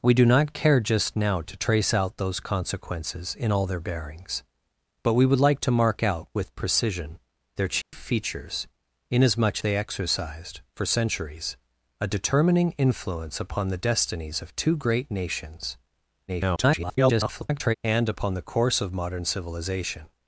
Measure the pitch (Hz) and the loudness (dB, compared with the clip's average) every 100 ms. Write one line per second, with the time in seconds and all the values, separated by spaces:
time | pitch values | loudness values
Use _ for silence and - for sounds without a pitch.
0 | 123 120 120 127 151 - 156 135 110 110 | 6 6 8 6 2 0 4 4 2 0
1 | - 107 104 92 - - - 110 101 107 | 0 0 0 0 -4 -6 0 2 2 0
2 | 95 - 95 92 - 98 87 95 - 85 | 0 -2 -4 -4 -4 -4 -2 -6 -6 -6
3 | 82 85 85 - 117 101 95 90 85 82 | -6 -8 -10 -4 0 0 0 -4 -4 -6
4 | 78 80 92 - _ _ _ _ _ _ | -8 -12 -10 -10 _ _ _ _ _ _
5 | 117 117 131 131 143 143 - 120 113 - | 0 4 4 6 4 2 2 2 2 2
6 | 110 82 - 107 95 - 95 - 117 90 | -2 -2 -4 -4 -4 -4 0 0 0 -4
7 | 82 82 _ _ _ - 95 - - - | -8 -12 _ _ _ -4 -2 -2 -6 -16
8 | - 117 - 78 71 - - _ _ _ | -2 -2 -2 -8 -8 -8 -10 _ _ _
9 | _ 123 131 117 110 - 107 101 104 - | _ 4 4 4 0 2 0 -2 -2 -4
10 | 90 - 80 78 80 - - - 98 - | -2 -2 -4 -10 -14 -18 -20 -6 0 0
11 | 113 - 78 78 - - _ _ _ _ | 0 -2 -8 -8 -10 -10 _ _ _ _
12 | 101 98 - 139 170 175 175 - 131 117 | -4 -2 2 4 4 4 2 2 2 2
13 | - 85 80 - 98 - 95 92 117 113 | -4 -6 -6 -8 -4 -2 -2 -2 0 0
14 | - 85 78 - - - 156 160 120 117 | 0 -2 -6 -8 -8 -2 0 0 2 0
15 | 139 98 87 - 80 80 - - _ _ | 0 -4 -2 -6 -8 -12 -12 -12 _ _
16 | _ _ - 90 95 87 131 156 87 - | _ _ -6 -2 0 2 2 2 -2 4
17 | 131 113 101 - - 143 - 113 113 110 | 4 4 0 -4 -6 -2 0 0 0 2
18 | 110 104 101 92 - 117 123 - 95 92 | 2 0 -2 -2 -2 0 2 2 -2 -2
19 | 87 90 87 101 85 85 85 95 87 82 | -4 -4 -4 -4 -6 -6 -4 -4 -4 -8
20 | 78 _ | -14 _